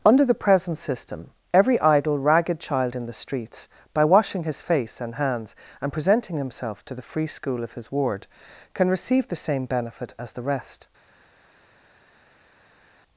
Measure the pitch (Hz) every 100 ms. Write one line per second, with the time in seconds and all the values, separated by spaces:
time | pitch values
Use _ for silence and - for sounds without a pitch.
0 | 208 269 254 240 - 190 175 156 - 127
1 | - 80 87 _ _ 180 214 254 156 147
2 | 151 147 139 160 165 165 - 135 127 127
3 | 120 113 - 135 113 - - - _ 156
4 | 151 190 214 185 160 143 - 160 113 -
5 | 117 117 143 120 110 - - - 143 160
6 | 156 233 - 160 131 - 120 104 - 123
7 | - 160 156 - 143 123 117 - - 139
8 | 131 101 - - - - - - 180 185
9 | - 254 247 165 - 139 127 127 117 -
10 | 123 - 120 - 123 135 - - - _
11 | _ _ _ _ _ _ _ _ _ _
12 | _ _ _ _ _ _ _ _ _ _
13 | _